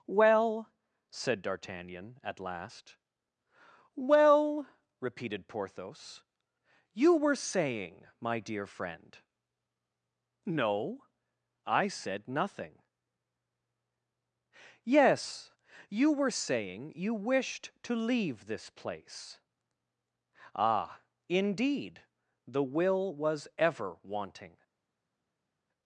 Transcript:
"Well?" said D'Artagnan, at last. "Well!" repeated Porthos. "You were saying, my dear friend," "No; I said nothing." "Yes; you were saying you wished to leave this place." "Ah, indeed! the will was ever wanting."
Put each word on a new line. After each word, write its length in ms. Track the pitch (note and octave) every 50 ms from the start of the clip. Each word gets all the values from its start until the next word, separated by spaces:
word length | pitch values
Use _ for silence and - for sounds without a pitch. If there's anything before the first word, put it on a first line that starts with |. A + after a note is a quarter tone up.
| _
"Well?" 640 | - F#3+ G3+ A3 A3 A3 G#3+ A3+ A#3 G#3+ A3+ A3 _ _ _ _ _ _ _ _ _
said 320 | - - - C#3 A#2 G2 F2
D'Artagnan, 760 | G2 F#2+ F#2 - - F#2+ F2 F2 F2+ F2+ F2+ F#2+ A2+ B2+ B2+ -
at 160 | G#2 G2 -
last. 580 | F#2+ F#2 F2+ E2+ F2+ A#2 - - _ - - _ _ _ _ _ _ _ _ _ _ _ _ _ - - - _ _ _ _
"Well!" 720 | C#4+ B3+ C4 D4 D4 D4+ D4+ D4 D4 D4+ D4+ D4 D4+ C#4 - _ _ _ _ _ _
repeated 480 | B2+ B2 _ - B2 A2 G#2 G2+ F2+
Porthos. 760 | - - A2 G2 F#2+ _ - F#2 G2+ D3+ - - - - - _ _ _ _ _ _ _ _ _ _ _ _ _ _
"You 240 | _ G#3 C4+ E4+ F4
were 200 | D4+ C#4+ D4 C#4+
saying, 720 | - - - - G3 D#3+ C#3 A#2+ G#2+ F#2 E2 F2+ F2 - - _ _
my 200 | A#2+ A#2 A#2 A#2
dear 260 | G2+ - A2 G2+ G2+
friend," 540 | G2 - - G2 F2 E2 D#2 - - - - _ _ _ _ _ _ _ _ _ _ _ _ _ _ _ _ _ _ _ _ _ _ _ _ _
"No; 640 | G#3+ E3 D3 A#2+ G#2+ G#2 G2+ A#2 E3+ B3 C#4 _ _ _ _ _ _ _ _ _ _ _ _ _
I 200 | - A2 C3+ F3+
said 400 | G3+ - - - G#2 F#2+ G#2 G#2
nothing." 540 | - C3 D3 F3+ G3 - - F2 D#2+ - _ _ _ _ _ _ _ _ _ _ _ _ _ _ _ _ _ _ _ _ _ _ _ _ _ _ _ _ _ _ _ _ _ _ _ _ - - - - _ _
"Yes; 680 | A#3 C4 D4+ C#4 A3 D3+ - - - - - - - _ _ _ _ - - -
you 240 | _ G3+ G#3+ C#4 D#4
were 200 | D4+ C4+ C#4+ B3+
saying 640 | - - - - C3+ A#2 G#2 F#2 F2+ G2+ C3 D#3 -
you 180 | - F3+ G#3+ A#3
wished 580 | G#3 F#3+ A#3 C4 C4 A#3 - - - - - _ _ -
to 120 | - A#3+
leave 520 | A3+ A3+ A3+ B3+ A#3+ G#3 D#3 A#2+ G2 F#2+
this 240 | G2+ G#2+ F#2 - -
place." 680 | _ - - A2 F2 D#2+ - - - - - - - _ _ _ _ _ _ _ _ _ _ _ _ _ _ _ _ _ _ _ _ - - - _
"Ah, 460 | - G#2 A2+ A2 G2+ F2 - - - _ _ _ _ _ -
indeed! 800 | E3+ F#3+ G3 G#3 G3 D#3+ B3 C#4 C#4+ A#3 A2+ F2+ E2 - - _ _ _ _ _ _ _ _
the 160 | - A#2+ C#3 C#3+
will 520 | B2+ C3+ D#3+ F3+ F#3+ F#3+ F#3+ F#3+ G3 D3
was 320 | C#3+ D3+ D#3 D#3 D3 - - _ -
ever 400 | D#3 E3 D3 - G#2+ F#2 E2 -
wanting." 560 | - F#2+ G2+ G#2 G2+ F#2 - - G2+ E2+ F2 _ _ _ _ _ _ _ _ _ _ _ _ _ _ _ _ _ _ _ _ _ _ _ _ _ _